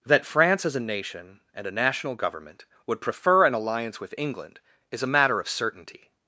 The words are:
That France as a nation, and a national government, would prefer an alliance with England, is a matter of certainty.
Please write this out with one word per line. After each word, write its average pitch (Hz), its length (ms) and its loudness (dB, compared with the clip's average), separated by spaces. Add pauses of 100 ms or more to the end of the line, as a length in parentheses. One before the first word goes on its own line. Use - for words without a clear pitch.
That 139 200 4
France 175 400 2
as 143 100 -2
a 135 40 -2
nation, 98 600 -8 (120)
and 101 140 -10
a 95 40 -4
national 127 440 -2
government, 82 500 -6 (220)
would 113 140 -4
prefer 185 440 4
an 135 80 4
alliance 113 460 -4
with - 180 -10
England, 117 420 -8 (320)
is 117 120 -6
a 131 40 -2
matter 131 340 4
of - 80 -8
certainty. - 640 -6 (160)